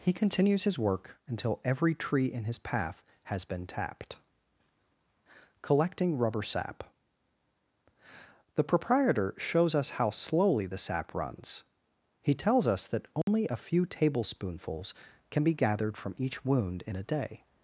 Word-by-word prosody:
He 180 - +2
continues 200 +1 +3
his 205 -7 +1
work 95 -4 -2
until 110 -2 -2
every 135 +6 +2
tree 135 -4 0
in 115 -4 -6
his 115 +1 -1
path - - -4 0.2
has 100 -3 -4
been 90 -2 -7
tapped. - - -7 1.4
Collecting 165 +3 +2
Rubber 115 -3 0
Sap. - - -3 1.7
The 150 - +3
proprietor 175 - +3
shows 170 -1 +3
us 145 -2 0
how 105 - +3
slowly 160 - +3
the 95 +1 -7
sap - - -1
runs. - - -2 0.6
He 145 - +3
tells 235 - +3
us - - +2
that - - -4
only 205 +8 +1
a - - -3
few 175 0 +1
tablespoonfuls 105 - -2 0.4
can 150 - +1
be 165 +1 +4
gathered 105 -5 0
from 100 - -7
each 130 0 -4
wound 100 -10 +1
in 110 -3 -6
a 95 - -6
day. 150 +3 -4
135 Hz, 145 wpm, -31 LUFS, 105-170 Hz, 1.7 s, be